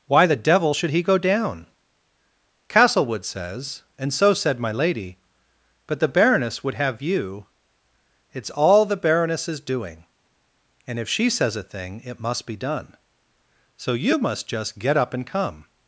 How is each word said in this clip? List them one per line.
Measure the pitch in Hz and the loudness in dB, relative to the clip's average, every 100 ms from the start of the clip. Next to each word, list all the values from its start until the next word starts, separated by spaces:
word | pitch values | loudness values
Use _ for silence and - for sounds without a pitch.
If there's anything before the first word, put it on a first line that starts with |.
Why | _ 143 | _ 4
the | 175 | 6
devil | 139 151 185 160 | 4 4 4 4
should | 143 160 | 0 0
he | 160 | 0
go | 175 190 | 2 2
down? | 185 208 196 85 80 _ _ _ _ _ _ _ _ _ _ | 2 0 -2 -6 -14 _ _ _ _ _ _ _ _ _ _
Castlewood | 214 240 196 127 110 | 4 4 4 0 -2
says, | - - 87 107 139 - _ - | -6 -8 -8 -8 -10 -14 _ -8
and | 139 | -6
so | - 202 | 4 4
said | 190 156 123 | 4 0 0
my | 113 | -2
lady, | 110 165 135 92 92 _ _ _ _ _ _ - | 0 -2 -2 -8 -14 _ _ _ _ _ _ -8
but | 151 | -2
the | 151 | 2
Baroness | 175 240 208 117 - | 4 4 4 0 -4
would | 135 | -6
have | 107 139 117 | -2 -4 -2
you. | 143 185 98 98 98 _ _ _ _ _ _ _ _ | -4 -2 -4 -8 -14 _ _ _ _ _ _ _ _
It's | 135 - | -12 -8
all | - 156 208 | 2 6 6
the | 208 202 | 4 0
Baroness's | 160 165 165 165 - 151 | 2 2 0 -2 -6 -8
doing, | - 131 92 80 - _ _ _ _ _ _ _ | -4 -4 -6 -12 -20 _ _ _ _ _ _ _
and | - 117 | -8 -6
if | 113 | -4
she | - 240 | 0 0
says | 226 123 | 2 0
a | 104 | -2
thing, | 92 98 92 104 | -8 -10 -10 -10
it | 123 117 | -12 -6
must | 113 123 | -4 -4
be | - | -8
done; | 104 131 151 - _ _ _ _ _ _ _ _ _ | -8 -6 -6 -10 _ _ _ _ _ _ _ _ _
so | - | -4
you | 120 185 311 | -2 0 0
must | 180 107 - | -2 -4 -6
just | 110 104 - | -6 -6 -4
get | 123 151 | 0 0
up | 123 | 0
and | 123 | -4
come." | 127 196 160 78 - _ | -6 -4 -4 -8 -20 _